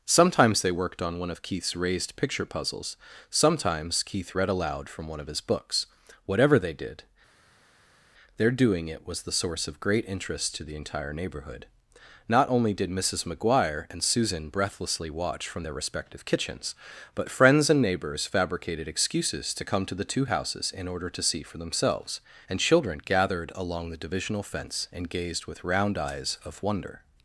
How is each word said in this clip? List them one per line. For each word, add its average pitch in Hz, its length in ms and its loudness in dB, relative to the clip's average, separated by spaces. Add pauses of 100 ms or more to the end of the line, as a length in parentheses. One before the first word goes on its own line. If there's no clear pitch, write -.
Sometimes 147 560 6
they 92 100 2
worked 87 300 -2
on 87 180 -4
one 87 120 -4
of 82 100 -8
Keith's - 340 -6
raised 90 400 -2
picture - 300 -2
puzzles. - 520 -6 (320)
Sometimes 85 760 2
Keith - 320 -6
read 92 160 2
aloud 78 400 -2
from 80 180 -10
one 78 140 -8
of 73 60 -10
his 76 140 -6
books. - 460 -2 (380)
Whatever 123 340 6
they 87 140 0
did, 67 300 -10 (1300)
their 110 140 6
doing 107 360 4
it 80 180 -10
was 87 180 -8
the 85 80 -6
source 82 360 -2
of 78 120 -10
great 104 260 2
interest 92 500 -6
to - 80 -10
the 76 120 -10
entire 73 380 -6
neighborhood. 76 540 -8 (600)
Not 123 220 4
only 117 260 4
did 90 160 -2
Missus 92 320 -2
McGuire 85 680 2
and 87 140 -6
Susan 92 460 0
breathlessly 95 600 -4
watch 82 400 -4
from 85 160 -8
their 78 100 -6
respective - 520 -8
kitchens, - 500 -2 (400)
but - 160 -4
friends 143 380 8
and 147 120 8
neighbors 85 460 0
fabricated 85 640 -2
excuses - 680 -2
to - 100 -8
come 95 200 0
to 92 100 -6
the 92 100 -4
two - 200 0
houses - 480 -2
in 92 160 -8
order 90 200 -6
to - 140 -6
see 76 220 0
for - 140 -14
themselves; - 640 -2 (300)
and 95 100 -2
children 117 440 4
gathered 92 500 2
along 85 360 -4
the 80 80 -8
divisional 92 460 -4
fence - 480 -6
and 87 180 -6
gazed 87 360 -4
with - 180 -12
round 95 340 2
eyes 69 460 -4
of - 180 -10
wonder. 98 420 -4 (200)